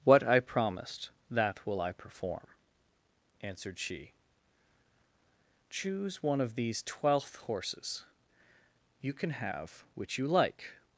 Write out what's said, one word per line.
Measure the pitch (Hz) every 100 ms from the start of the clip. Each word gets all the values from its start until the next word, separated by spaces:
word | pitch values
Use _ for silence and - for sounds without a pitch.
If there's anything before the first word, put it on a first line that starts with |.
'What | - 139 135
I | 127
promised | - 123 110 90 - - - _ _
that | 117 107 -
will | - 98
I | 87
perform,' | - - - 92 82 - - _ _ _ _ _ _ _ _
answered | 104 92 101 92
she. | - 82 69 _ _ _ _ _ _ _ _ _ _ _ _ _ _ _ _
'Choose | - 190 196 196 -
one | 147 139
of | 123
these | 113 117 110
twelfth | - - 147 143 -
horses; | - - 101 - - - - - _ _ _ _ _ _ _ _ _
you | 131
can | 139 170
have | 127 104 76 82 - -
which | - 107 -
you | 139
like. | 180 120 - - - _